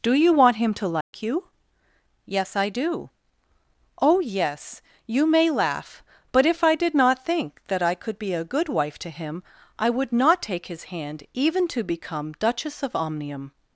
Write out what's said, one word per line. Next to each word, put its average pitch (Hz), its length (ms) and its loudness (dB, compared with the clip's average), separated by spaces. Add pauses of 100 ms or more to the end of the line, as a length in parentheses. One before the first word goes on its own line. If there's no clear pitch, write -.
"Do 240 100 2
you 320 200 4
want 254 240 6
him 220 180 0
to 208 120 -4
like 165 340 -4
you?" 254 280 -6 (760)
"Yes, 190 300 -4
I 202 140 0
do. 240 420 -4 (880)
Oh 330 180 4
yes; 190 600 -4 (240)
you 269 220 2
may 320 240 4
laugh; 156 500 -2 (300)
but 262 120 6
if 330 200 2
I 320 100 4
did 320 220 -2
not 262 280 4
think 330 440 -2
that 180 160 -2
I 175 100 2
could 208 240 -8
be 196 160 -4
a 165 100 -2
good 269 240 -2
wife 151 300 -2
to 170 140 -10
him 156 320 -8 (340)
I 233 140 0
would 254 200 -2
not 269 300 2
take 180 240 -6
his 170 200 -12
hand 151 360 -10 (140)
even 320 320 0
to 240 160 -4
become 165 560 -6
Duchess 240 420 -4
of 247 140 -6
Omnium." 147 560 -6 (240)